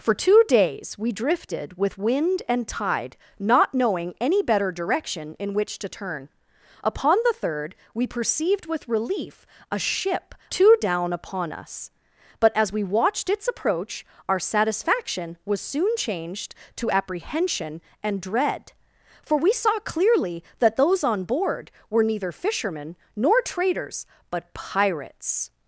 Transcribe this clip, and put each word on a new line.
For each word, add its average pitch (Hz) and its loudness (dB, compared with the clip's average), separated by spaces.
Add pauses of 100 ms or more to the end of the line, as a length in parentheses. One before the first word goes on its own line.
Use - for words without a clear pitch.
For 220 2
two 415 8
days 190 2
we 220 -2
drifted 196 -4
with 190 -2
wind 294 0
and 247 -2
tide, 147 -4 (200)
not 226 2
knowing 185 0
any 330 2
better 208 2
direction 175 -4
in 202 -4
which 208 -2
to 202 -8
turn; 156 -10 (540)
upon 277 2
the 480 2
third 156 -4 (180)
we 240 0
perceived 330 -2
with 320 -6
relief 233 -4 (260)
a 202 -4
ship - -4 (140)
two 427 8
down 180 0
upon 175 -6
us, - -14 (500)
but 220 4
as 214 0
we 208 -2
watched 226 0
its 415 -2
approach - -4 (220)
our 185 2
satisfaction 208 -2
was 202 -2
soon 339 -2
changed 175 -6 (220)
to 220 -2
apprehension 180 -2 (220)
and 202 -2
dread, 208 -2 (500)
for 302 2
we 339 4
saw 453 0
clearly 320 0 (160)
that 220 4
those 349 2
on 214 0
board 208 -2 (180)
were 220 4
neither 214 -2
fishermen 165 -4 (200)
nor 349 4
traders, 349 -4 (240)
but - -6
pirates. - -4 (180)